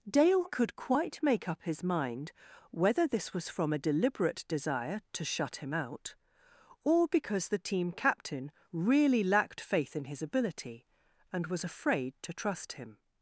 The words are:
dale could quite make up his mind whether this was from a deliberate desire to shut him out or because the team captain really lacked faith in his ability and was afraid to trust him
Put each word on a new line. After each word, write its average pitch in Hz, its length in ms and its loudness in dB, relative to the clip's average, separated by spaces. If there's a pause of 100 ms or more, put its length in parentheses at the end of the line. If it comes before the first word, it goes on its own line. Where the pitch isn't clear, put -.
dale 349 360 6
could - 300 0
quite 302 460 -2
make 277 260 2
up 165 140 -4
his 160 220 -4
mind 147 480 -2 (400)
whether 214 360 2
this - 260 -2
was 175 160 -6
from 156 220 0
a 151 60 2
deliberate 160 680 0
desire 147 540 -2 (120)
to - 100 -6
shut - 340 -4
him 143 160 -8
out 139 420 -6 (680)
or 339 240 4
because 214 420 0
the 202 120 -2
team 175 320 -2
captain 147 600 -2 (200)
really 247 520 4
lacked 196 360 2
faith - 360 -2
in 143 80 -4
his 139 180 -8
ability 156 640 -4 (460)
and 175 160 -4
was 175 160 -4
afraid 160 580 -2
to - 100 -10
trust - 420 -6
him 110 240 -14 (240)